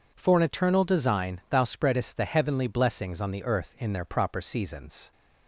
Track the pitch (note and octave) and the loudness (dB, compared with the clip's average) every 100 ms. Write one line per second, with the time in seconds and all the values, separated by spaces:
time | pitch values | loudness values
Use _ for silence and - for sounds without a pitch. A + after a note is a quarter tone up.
0 | _ _ - F3+ E3 - F3+ F#3+ F#3 F#3 | _ _ 2 4 4 2 2 2 4 2
1 | B2 G2+ F#2 F#2 _ C3+ B2 - C#3+ B2 | 2 0 -2 -6 _ 0 2 0 0 0
2 | - - - D#3+ C#3+ C3+ B2+ A#2+ B2+ - | -2 -4 0 0 0 -2 -2 2 0 0
3 | F#2 F2 G2+ G2 B2 G#2 - - A#2 F#2 | -6 -4 -4 -4 -2 -2 -2 -6 -4 -4
4 | E2+ - G2 F#2+ - B2 F2+ D2 C2+ - | -4 -2 -2 -2 -4 -4 -4 -8 -12 -12
5 | - _ _ _ | -14 _ _ _